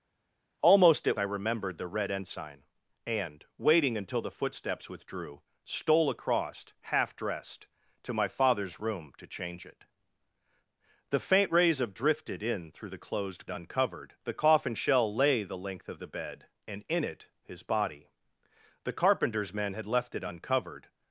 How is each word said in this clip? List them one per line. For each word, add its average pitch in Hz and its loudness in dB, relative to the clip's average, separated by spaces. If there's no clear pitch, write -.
Almost 175 8
at 110 2
I 104 2
remembered 98 -2
the 92 -6
red 98 -2
ensign, 80 -8
and, 95 -4
waiting 139 2
until 107 -2
the 98 -6
footsteps - -4
withdrew, 85 -10
stole 156 2
across, 110 -2
half 131 -2
dressed, 92 -6
to 123 -6
my 107 2
father's 101 0
room 95 -6
to 90 -18
change 87 -8
it. - -20
The 139 2
faint 190 2
rays 170 4
of 107 -2
drifted 113 -2
in 95 -4
through 101 -12
the 90 -10
closed 98 -6
uncovered. 87 -4
The 113 -6
coffin 151 4
shell 120 2
lay 127 2
the 92 -6
length 95 -8
of 80 -10
the 90 -8
bed, 76 -10
and 101 -10
in 165 -2
it 82 -8
his 90 -12
body. 101 -2
The 123 -2
carpenter's 110 2
men 104 -2
had 101 -6
left 117 0
it 92 -4
uncovered. 87 -4